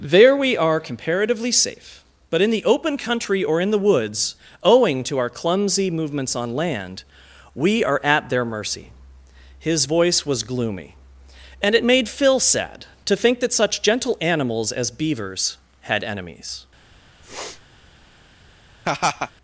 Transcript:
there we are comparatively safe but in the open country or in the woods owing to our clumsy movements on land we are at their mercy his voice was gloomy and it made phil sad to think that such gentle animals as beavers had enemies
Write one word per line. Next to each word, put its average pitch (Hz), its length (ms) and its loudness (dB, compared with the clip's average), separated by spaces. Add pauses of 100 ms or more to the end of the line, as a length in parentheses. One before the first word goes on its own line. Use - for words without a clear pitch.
there 202 320 8
we 269 220 0
are 160 220 2
comparatively 208 720 -4
safe - 500 -2 (300)
but 165 100 0
in 208 80 4
the 220 160 0
open 285 320 2
country 226 460 -2
or 160 180 0
in 190 80 0
the 214 80 0
woods 131 580 0 (280)
owing 180 400 4
to 135 160 -4
our 123 100 0
clumsy 190 640 0
movements 147 440 -4
on 120 200 -4
land 107 480 -6 (500)
we 202 300 0
are 139 200 0
at 143 280 2
their 127 120 0
mercy 110 460 -8 (680)
his 156 260 0
voice 170 420 2
was 123 180 -2
gloomy 110 520 -6 (680)
and 202 140 2
it - 80 4
made 247 240 4
phil 269 320 2
sad - 460 -2 (180)
to 196 140 2
think 247 240 2
that 240 100 -2
such - 300 0
gentle 240 400 0
animals 127 500 0
as 117 180 -4
beavers 117 680 -4 (240)
had 104 240 -2
enemies 92 600 -12 (2750)